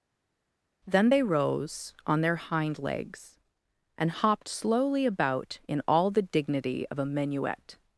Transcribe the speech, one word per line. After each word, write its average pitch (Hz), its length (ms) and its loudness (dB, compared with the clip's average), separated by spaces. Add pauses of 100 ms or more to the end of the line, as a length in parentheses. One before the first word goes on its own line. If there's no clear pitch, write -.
(840)
Then 196 260 4
they 277 140 6
rose 143 680 0 (140)
on 156 160 2
their 165 140 2
hind 156 420 -2
legs - 600 -8 (600)
and 160 120 0
hopped 214 380 0
slowly 269 580 -2
about 147 640 -2
in 147 220 -4
all 175 220 4
the 202 120 2
dignity 139 680 -2
of 143 100 -6
a 139 60 -2
minuet. 143 760 -4 (200)